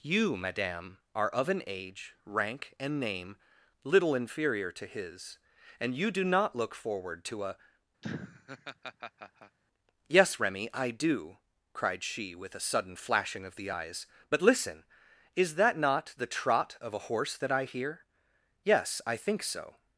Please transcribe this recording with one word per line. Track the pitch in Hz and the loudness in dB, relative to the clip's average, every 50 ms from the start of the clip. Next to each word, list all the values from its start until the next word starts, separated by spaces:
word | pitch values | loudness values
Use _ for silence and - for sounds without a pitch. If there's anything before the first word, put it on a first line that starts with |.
| - | -2
"You, | 143 175 214 226 190 117 | 2 2 2 4 2 2
madame, | 92 92 92 90 104 98 92 87 85 87 90 92 _ _ _ _ | 0 -2 -2 -2 -2 -2 -2 -2 -6 -8 -12 -14 _ _ _ _
are | 110 104 107 | 0 0 2
of | - 120 135 | 2 0 0
an | 170 196 185 - | 2 0 -2 -2
age, | - 98 95 95 92 95 - - - - _ _ | -6 -8 -8 -8 -12 -12 -14 -16 -18 -20 _ _
rank, | - 101 107 101 107 120 - - - - - | -4 0 0 0 0 -2 -8 -12 -16 -10 -6
and | 135 139 151 143 | -4 -2 -2 0
name | 127 107 98 92 90 92 101 _ _ _ _ _ _ _ _ _ _ | -2 -2 -2 -4 -8 -12 -14 _ _ _ _ _ _ _ _ _ _
little | 135 165 196 185 160 139 | 6 6 6 8 6 2
inferior | 127 120 110 - 156 156 147 117 104 95 87 | 2 0 -2 -2 -2 0 0 0 0 -2 -4
to | - - 104 | -6 -10 -12
his, | 95 - 110 95 85 82 - - - - _ _ _ _ _ - - - - | -10 -8 -10 -10 -10 -12 -14 -16 -16 -16 _ _ _ _ _ -20 -20 -8 -4
and | 117 127 127 | -4 -2 0
you | 135 185 226 | 0 0 0
do | 185 190 185 | 2 0 2
not | 185 180 190 214 - - | 4 4 4 4 2 0
look | 120 113 - - | -2 -2 -2 -4
forward | - - 117 104 95 90 90 85 87 _ | -8 -4 -4 -4 -4 -4 -6 -8 -8 _
to | - 117 104 98 | -8 -6 -4 -4
a." | 95 - _ - _ _ _ _ _ _ _ - - - - - - - - _ - 135 - _ 139 127 _ _ 127 _ _ - 113 _ _ 107 98 _ _ 110 - _ _ _ _ _ _ _ _ _ _ _ | -6 -6 _ -16 _ _ _ _ _ _ _ -8 -8 -8 -8 -10 -14 -16 -20 _ -18 -18 -14 _ -16 -16 _ _ -16 _ _ -14 -14 _ _ -18 -18 _ _ -20 -20 _ _ _ _ _ _ _ _ _ _ _
"Yes, | _ 147 185 190 - - - | _ 8 8 8 8 4 0
Remy, | 110 98 95 95 107 117 - | 0 0 0 -2 -6 -6 -4
I | 131 131 123 | -2 -2 -2
do," | 117 110 151 165 147 101 76 82 95 _ _ _ _ _ _ _ _ | -2 0 2 2 2 0 -2 -10 -16 _ _ _ _ _ _ _ _
cried | - - 98 92 92 | -2 -2 -2 -2 -2
she, | - - - - 107 92 85 | -6 -6 -6 -6 -8 -8 -8
with | 87 95 95 - | -10 -12 -10 -8
a | 95 | -6
sudden | - - - 113 98 92 | -4 0 0 0 0 0
flashing | 90 - - - 117 104 98 - - 104 95 | -12 -12 -2 2 2 2 2 0 -8 -8 -10
of | 92 - | -10 -10
the | - 98 98 | -8 -6 -4
eyes; | 90 85 82 80 90 - - _ _ - - _ | -4 -4 -6 -8 -8 -10 -12 _ _ -20 -2 _
"but | 147 147 | 0 6
listen! | 170 220 262 - - - 80 80 - _ - - - _ - _ _ _ _ | 8 6 6 6 0 -4 -6 -12 -18 _ -20 -20 -20 _ -20 _ _ _ _
is | 175 185 165 151 | 0 0 2 4
that | 160 208 240 196 160 | 4 4 4 4 4
not | 151 139 135 131 - - - | 2 2 2 0 -2 -8 -6
the | - 123 | -6 -6
trot | - - - - 135 113 120 - - - - | -4 -4 -2 2 4 4 4 2 0 -8 -10
of | - 113 104 | -8 -6 -6
a | 101 - | -6 -4
horse | - 120 110 143 - - | -2 -2 0 0 -2 -4
that | - 139 131 | -4 -2 0
I | 135 135 135 | 0 0 0
hear?" | - - 127 127 143 160 - _ _ _ _ _ _ _ _ _ _ _ _ _ | -2 -4 -4 -4 -4 -6 -10 _ _ _ _ _ _ _ _ _ _ _ _ _
"Yes, | 196 214 117 82 - - - - | 4 4 4 4 -2 -6 -4 -2
I | 120 117 110 | -4 -4 -2
think | - - 214 202 | 0 -2 -2 0
so." | - - - 82 78 - - _ _ _ _ | -2 -6 -6 -6 -10 -12 -18 _ _ _ _